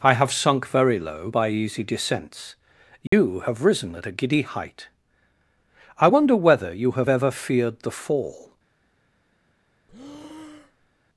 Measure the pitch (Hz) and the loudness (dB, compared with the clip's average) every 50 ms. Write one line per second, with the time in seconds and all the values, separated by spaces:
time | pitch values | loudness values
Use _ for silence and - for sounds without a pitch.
0 | - 135 127 117 139 127 - - - 151 139 131 - - - 131 131 127 117 92 | 4 4 4 4 2 0 0 0 0 2 0 0 -2 0 0 2 2 2 2 0
1 | 82 78 76 78 87 110 110 117 110 110 107 107 110 107 - - 107 - 117 104 | -4 -8 -10 -10 -10 -4 -2 0 0 0 -2 -2 -4 -4 -6 -8 -6 -6 -6 -6
2 | - - 131 98 76 - - - - - - _ _ _ _ _ _ _ - _ | -4 -4 -4 -6 -6 -14 -18 -18 -18 -20 -20 _ _ _ _ _ _ _ -20 _
3 | _ - - 214 170 98 92 92 - - 117 110 143 202 196 - - 90 82 85 | _ 2 2 4 4 2 -2 -4 -4 -4 -4 2 2 2 2 2 -4 -10 -12 -10
4 | - 107 92 - 131 127 151 151 131 - - 110 82 - _ - - - _ _ | -10 -12 -6 -6 -4 -2 0 -2 -2 -4 -8 -10 -10 -12 _ -20 -20 -20 _ _
5 | _ _ _ _ _ _ _ _ _ _ _ _ _ _ _ _ - _ - - | _ _ _ _ _ _ _ _ _ _ _ _ _ _ _ _ -20 _ 0 4
6 | 156 175 226 294 302 269 254 208 170 165 147 - 92 87 85 98 120 127 120 131 | 4 6 6 6 6 4 4 4 6 6 4 4 2 -8 -6 -2 -2 -2 0 0
7 | 123 139 135 123 135 131 123 - - - 139 120 120 117 113 _ - 117 - - | 0 2 2 2 2 -2 -2 -4 -4 0 0 0 0 0 -4 _ -10 -8 -8 -8
8 | - - 151 139 101 73 - - - - _ _ _ _ _ _ _ _ _ _ | -6 -4 -4 -4 -4 -6 -10 -14 -20 -20 _ _ _ _ _ _ _ _ _ _
9 | _ _ _ _ _ _ _ _ _ _ _ _ _ _ _ _ _ _ - 226 | _ _ _ _ _ _ _ _ _ _ _ _ _ _ _ _ _ _ -20 -20
10 | 269 285 294 294 294 302 311 311 311 302 302 302 294 _ _ _ _ _ _ _ | -20 -20 -20 -20 -20 -20 -20 -20 -20 -20 -20 -20 _ _ _ _ _ _ _ _
11 | _ _ _ | _ _ _